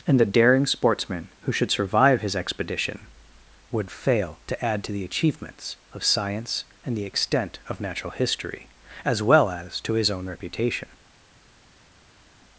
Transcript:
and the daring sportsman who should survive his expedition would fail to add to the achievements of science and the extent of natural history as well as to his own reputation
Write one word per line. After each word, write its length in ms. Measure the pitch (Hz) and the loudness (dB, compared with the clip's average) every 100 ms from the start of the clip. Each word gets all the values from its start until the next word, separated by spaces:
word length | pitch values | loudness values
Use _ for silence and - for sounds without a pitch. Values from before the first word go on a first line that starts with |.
| - | 4
and 120 | 135 | 4
the 60 | |
daring 400 | 107 117 117 131 | 6 6 6 6
sportsman 640 | 139 - 120 104 - 90 98 _ | 2 2 2 2 -2 -8 -8 _
who 100 | - | -6
should 200 | - 123 | -2 -2
survive 500 | - 98 107 135 123 | -2 0 4 4 4
his 140 | 104 | 0
expedition 640 | 95 87 - 90 92 - - - - - - - - - | -4 -4 -6 -4 -4 -6 -8 -14 -20 -20 -20 -20 -20 -6
would 180 | 113 98 | -4 -4
fail 500 | - - 117 87 - - | -4 0 2 0 -8 -10
to 180 | - | -4
add 200 | 117 104 | -2 -2
to 80 | 101 | -4
the 120 | 101 | -6
achievements 720 | 92 - 160 - - - - - _ | -4 0 0 0 -12 -12 -14 -14 _
of 120 | 104 | -6
science 600 | - 117 101 104 117 - - - - | -2 0 0 -4 -4 -8 -8 -10 -4
and 100 | 110 | -4
the 80 | |
extent 560 | 101 - - 135 95 - - | -2 -4 0 0 -2 -8 -10
of 120 | 101 | -6
natural 320 | 98 - 90 | -6 -6 -8
history 580 | - 127 - - - - - - - | -4 -2 -2 -6 -10 -16 -20 -20 -6
as 200 | - 107 | -2 0
well 260 | 107 151 104 | 6 6 6
as 300 | 87 87 - | -2 -8 -8
to 140 | - | -2
his 140 | 113 101 | 0 0
own 200 | 95 92 | -2 -6
reputation 600 | 85 87 - 120 - - - _ _ _ _ _ _ _ _ _ _ _ _ _ _ _ | -8 -8 -2 -2 -2 -10 -20 _ _ _ _ _ _ _ _ _ _ _ _ _ _ _